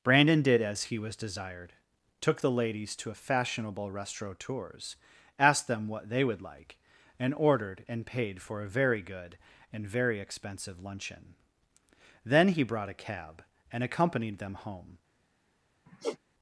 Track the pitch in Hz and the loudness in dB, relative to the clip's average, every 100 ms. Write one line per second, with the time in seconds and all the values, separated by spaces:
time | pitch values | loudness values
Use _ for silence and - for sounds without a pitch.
0 | - 135 147 160 135 120 107 104 - 113 | 8 8 8 6 6 6 4 -4 -6 -6
1 | 107 - 110 95 92 90 87 _ _ _ | -6 -8 -8 -8 -10 -12 -16 _ _ _
2 | _ _ - - 139 120 117 107 104 - | _ _ 0 2 2 2 0 -2 -8 -10
3 | 117 104 - 131 123 - 110 101 101 98 | -10 -12 0 0 2 -4 -6 -6 -8 -8
4 | 98 - 101 90 - 131 87 - - - | -10 -8 -10 -10 -8 -8 -8 -12 -14 -16
5 | _ - _ - 139 143 - 113 107 110 | _ -20 _ 6 6 6 0 -4 -4 -8
6 | 101 123 135 98 90 71 - - _ _ | -4 0 0 -2 -10 -16 -20 -20 _ _
7 | _ _ 127 147 151 131 101 95 - 117 | _ _ -2 2 4 4 0 -10 -8 -8
8 | 110 123 107 95 - 104 104 110 135 110 | -6 -4 -4 -6 -10 -8 -4 0 2 2
9 | 90 92 87 - - - _ 110 104 117 | -2 -14 -14 -20 -20 -20 _ -12 -6 0
10 | 123 104 98 - 104 95 - 87 98 98 | 0 -2 -8 -12 -12 -12 -12 -12 -12 -10
11 | - 85 87 87 _ _ _ _ _ _ | -12 -14 -20 -20 _ _ _ _ _ _
12 | - _ 110 147 190 165 117 113 101 95 | -20 _ 4 6 6 4 0 -2 -6 -10
13 | - 95 80 85 - _ _ 120 123 - | -10 -10 -10 -16 -20 _ _ -6 -4 2
14 | 170 120 113 101 98 95 110 92 87 92 | 2 2 -4 -6 -10 -8 -10 -12 -16 -20
15 | _ _ _ _ _ _ _ _ - - | _ _ _ _ _ _ _ _ -20 -8
16 | - - _ _ | -8 -8 _ _